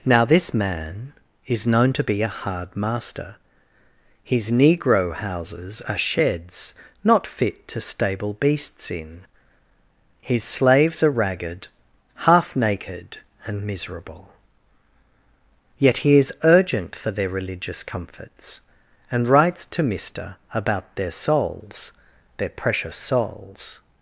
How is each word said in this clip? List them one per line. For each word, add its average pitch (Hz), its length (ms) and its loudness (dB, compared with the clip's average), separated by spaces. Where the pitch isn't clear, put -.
Now 120 220 6
this 165 280 2
man 95 600 -4
is 117 220 -2
known 120 260 4
to 127 100 -2
be 104 200 0
a 107 120 -4
hard 90 400 -8
master; 104 600 -6
his 113 260 0
negro 120 640 4
houses 90 680 -8
are 104 160 -4
sheds, 92 760 -2
not 214 240 2
fit - 400 -4
to - 140 -8
stable 104 520 -4
beasts - 560 -2
in, 82 380 -10
his 120 240 -2
slaves 139 600 4
are 156 80 4
ragged, 92 580 -4
half 170 320 4
naked 98 640 -2
and 101 180 -6
miserable 87 640 -10
yet 139 200 4
he 143 180 6
is 139 180 4
urgent 160 500 4
for - 160 -6
their 98 200 -4
religious 92 540 -6
comforts, - 760 -12
and 120 160 0
writes 151 380 4
to - 160 -2
Mister 92 540 -4
about 104 400 -2
'their 90 180 -4
souls, 101 800 -4
their 92 140 -4
precious - 460 -2
souls.' - 840 -4